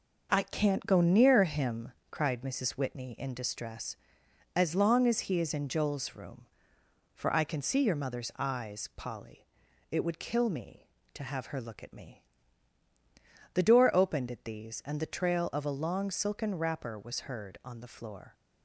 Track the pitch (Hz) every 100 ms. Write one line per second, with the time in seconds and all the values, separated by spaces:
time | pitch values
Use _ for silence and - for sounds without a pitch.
0 | _ _ _ 190 - - 208 190 - 185
1 | 170 190 262 254 175 147 131 113 117 _
2 | _ - 147 123 131 - 127 - 139 143
3 | 127 - 135 123 123 - 117 113 - -
4 | _ _ _ _ _ - 170 170 202 247
5 | 247 220 - 180 160 147 143 160 151 143
6 | - 107 90 - - _ _ _ _ _
7 | _ _ - 160 156 147 - 269 254 151
8 | 139 123 117 - 135 127 110 104 - -
9 | 123 107 - - _ _ _ _ _ 160
10 | 147 160 - 233 240 147 82 - _ _
11 | _ - 127 135 - 139 113 107 - 113
12 | 87 117 _ _ _ _ _ _ _ _
13 | _ - _ - - - 175 240 254 -
14 | 190 147 120 120 - 107 113 - - 151
15 | 151 - 180 175 175 147 143 139 160 185
16 | 202 - 208 208 214 180 160 160 120 107
17 | 120 - - 120 98 - 127 117 120 -
18 | 113 95 101 _ _ _